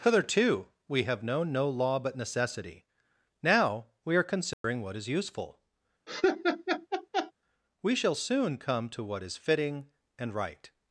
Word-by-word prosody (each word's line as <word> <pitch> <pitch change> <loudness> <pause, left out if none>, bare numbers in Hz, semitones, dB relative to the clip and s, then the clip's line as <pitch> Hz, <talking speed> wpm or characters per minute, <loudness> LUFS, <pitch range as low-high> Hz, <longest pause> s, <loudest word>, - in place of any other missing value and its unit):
Hitherto 225 0 +5 0.2
we 135 -4 +2
have 125 -4 -1
known 145 +8 -1
no 135 +1 +2
law 130 0 +1
but 135 -1 -4
necessity, 120 -6 -3 0.6
now 110 +2 +5 0.2
we 165 +1 +1
are 180 - +7
considering 180 - -2
what 95 -1 -8
is 110 0 -8
useful; 185 +9 -4 2.2
we - - +3
shall 245 -2 +3
soon 250 - +1
come 120 -3 -2
to 120 - -9
what 100 -3 -6
is 90 0 -7
fitting 145 -3 0 0.3
and 120 -3 -6
right. 100 -5 -6
130 Hz, 140 wpm, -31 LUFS, 115-165 Hz, 2.2 s, are